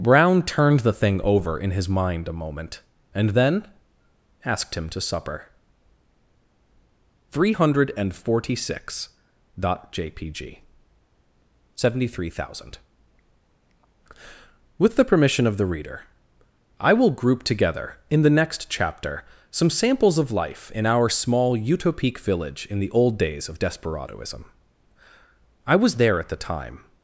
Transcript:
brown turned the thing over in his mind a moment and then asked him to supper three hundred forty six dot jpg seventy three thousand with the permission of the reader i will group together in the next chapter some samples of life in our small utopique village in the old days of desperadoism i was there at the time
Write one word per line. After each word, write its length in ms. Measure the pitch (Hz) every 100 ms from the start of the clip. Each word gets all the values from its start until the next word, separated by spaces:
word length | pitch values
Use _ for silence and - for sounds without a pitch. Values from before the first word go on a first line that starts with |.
brown 400 | 113 139 175 185
turned 380 | 170 - 147 147
the 140 | 113
thing 280 | - 104 95
over 380 | 101 101 87 80
in 120 | 98
his 160 | 92 90
mind 400 | 95 92 85 82
a 60 |
moment 480 | 82 80 73 82 - _ _ _
and 180 | 98 107
then 360 | 107 131 190 - _ _ _ _ _ _ _ -
asked 300 | 110 - -
him 120 | 82
to 120 | 92
supper 460 | - 87 71 76 - _ _ _ _ _ _ _ _ _ _ _ _ _ _ _ _ _ _
three 200 | 139 202
hundred 420 | 220 156 143 135 - 98
forty 600 | 90 - 117 - 123 -
six 360 | - - - - _ _ _ _ -
dot 320 | 92 90 -
jpg 680 | - 80 - 80 76 64 - _ _ _ _ _ _ _ _ _ _ _
seventy 340 | - 120 127 120
three 200 | - 85
thousand 480 | - 69 - 64 - _ _ _ _ _ _ _ _ _ _ _ _ _ - - - - _ _ _
with 200 | 220 -
the 80 |
permission 420 | 247 180 139 - 117
of 100 | 101
the 80 |
reader 380 | 95 80 73 65 - _ _ _ _ _ _ _
i 140 | 127
will 160 | 220 247
group 340 | 123 123 127
together 540 | - 107 90 76 64 - _
in 100 | 151
the 80 | 151
next 400 | 147 160 - -
chapter 560 | - 85 - 73 73 - - _
some 220 | - 170
samples 480 | - 233 262 208 160
of 120 | 135
life 400 | 101 78 65 -
in 100 | 110
our 240 | 110 120 117
small 480 | - - 120 123 120
utopique 640 | 110 180 175 - 127 -
village 480 | - 90 76 69 -
in 120 | 101
the 120 | 98
old 260 | 117 123 107
days 320 | 80 73 -
of 140 | 80
desperadoism 840 | 92 - 82 78 60 50 - - - _ _ _ _ _ _ _ _ _ _ _
i 120 | - 175
was 200 | 233 123
there 220 | 117 87
at 120 | -
the 60 | -
time 480 | - 80 62 64 _ _